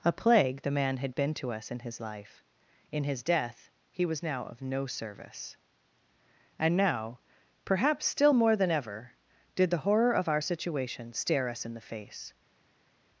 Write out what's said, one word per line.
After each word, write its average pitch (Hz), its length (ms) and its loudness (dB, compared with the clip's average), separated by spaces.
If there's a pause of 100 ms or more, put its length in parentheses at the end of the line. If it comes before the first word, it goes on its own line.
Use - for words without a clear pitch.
A 175 80 4
plague 139 520 4
the 143 80 0
man 135 260 0
had 127 160 -4
been 143 220 0
to 127 160 -6
us 110 180 -8
in 123 100 -6
his 117 200 -10
life; 107 440 -10 (480)
in 147 120 -2
his 139 180 -2
death 139 480 -2 (220)
he - 120 -2
was 160 200 -2
now 139 220 -4
of - 160 -12
no 135 260 -2
service! - 720 -10 (1000)
And 165 180 2
now, 123 440 0 (460)
perhaps 226 420 0
still 294 260 4
more 226 240 6
than 190 160 2
ever, 120 400 -2 (460)
did 180 140 4
the 143 120 0
horror 220 300 4
of 190 160 2
our 151 120 2
situation 135 760 -4
stare 135 360 0
us 117 160 -8
in 117 80 -6
the 113 80 -10
face. - 540 -12 (840)